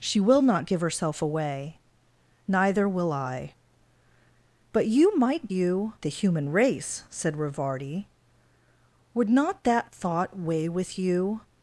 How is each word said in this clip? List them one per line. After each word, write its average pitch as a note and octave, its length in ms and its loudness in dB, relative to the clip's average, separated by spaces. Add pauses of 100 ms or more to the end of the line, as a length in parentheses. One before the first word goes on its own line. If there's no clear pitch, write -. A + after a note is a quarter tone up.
She - 160 0
will B3 220 6
not A#3+ 240 4
give F3+ 160 -2
herself D#3+ 400 -2
away D3+ 540 -4 (720)
neither G3 420 2
will F3 240 0
I!" C3+ 400 -6 (1200)
"But A3+ 140 2
you D4+ 280 4
might C4 340 0
you F#3 520 -2
the D3+ 80 -4
human D#3 400 0
race" G3 640 0
said D#3 260 -4
Rivardi C#3+ 720 -6 (1040)
"Would A#3 160 2
not C#4+ 360 2
that A#3 280 2
thought F3+ 440 -4
weigh E3 300 -2
with F3+ 300 -6
you?" F#3 460 -2 (200)